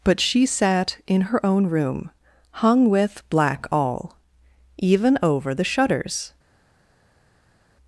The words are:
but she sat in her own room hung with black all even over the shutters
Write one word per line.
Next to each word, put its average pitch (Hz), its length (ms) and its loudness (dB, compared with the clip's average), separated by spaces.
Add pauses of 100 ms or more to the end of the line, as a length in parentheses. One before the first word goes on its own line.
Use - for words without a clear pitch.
but 185 160 2
she - 260 2
sat 190 520 -2 (100)
in 190 220 0
her 233 160 -2
own 196 220 2
room 151 420 -4 (420)
hung 240 380 2
with 196 400 0
black 147 420 0
all 143 460 -4 (600)
even 202 440 2
over 139 320 0
the 135 100 -4
shutters - 720 -4 (1500)